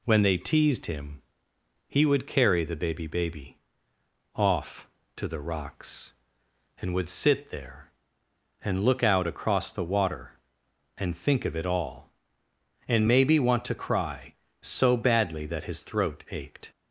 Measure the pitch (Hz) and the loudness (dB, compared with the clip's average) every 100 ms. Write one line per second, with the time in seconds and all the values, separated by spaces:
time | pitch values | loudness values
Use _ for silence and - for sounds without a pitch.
0 | - 110 101 90 - 156 151 127 - 76 | 4 4 6 2 2 2 2 0 -4 -6
1 | 71 71 _ _ _ _ _ _ _ 139 | -6 -12 _ _ _ _ _ _ _ 0
2 | 151 143 139 - 117 87 80 80 85 80 | 2 0 0 2 4 4 0 -2 -2 -2
3 | 80 87 85 82 69 _ _ _ _ _ | -4 -2 -2 -4 -14 _ _ _ _ _
4 | _ _ _ - 101 85 - - - _ | _ _ _ 0 2 2 -4 -18 -20 _
5 | _ - 90 78 76 80 73 _ - - | _ -8 -6 -4 -4 -6 -6 _ -14 -12
6 | - _ _ _ _ _ _ _ 92 90 | -14 _ _ _ _ _ _ _ -2 -2
7 | 90 - 147 139 - 73 67 - - _ | -2 0 2 2 -2 -12 -12 -18 -20 _
8 | _ _ _ _ _ _ 104 95 107 127 | _ _ _ _ _ _ -4 2 2 4
9 | 113 95 85 80 - 98 - - 85 101 | 4 4 0 -2 0 0 -2 -6 -2 0
10 | 95 78 - _ _ _ _ _ _ - | 0 -2 -12 _ _ _ _ _ _ -4
11 | 92 85 - 139 87 80 87 90 71 65 | -4 -2 0 0 0 -4 -2 -2 -4 -10
12 | - _ _ _ _ _ _ _ - 117 | -20 _ _ _ _ _ _ _ -2 2
13 | 107 127 135 156 123 120 - 117 - 104 | 4 4 4 4 4 0 0 -6 -2 -2
14 | 80 71 - _ _ _ - - 127 123 | -2 -8 -14 _ _ _ -8 2 2 4
15 | 123 117 95 78 76 80 82 87 - 107 | 4 2 2 -4 -4 -4 -4 -10 -4 0
16 | 90 76 - 87 71 - - _ _ | 0 -2 -10 -10 -10 -16 -20 _ _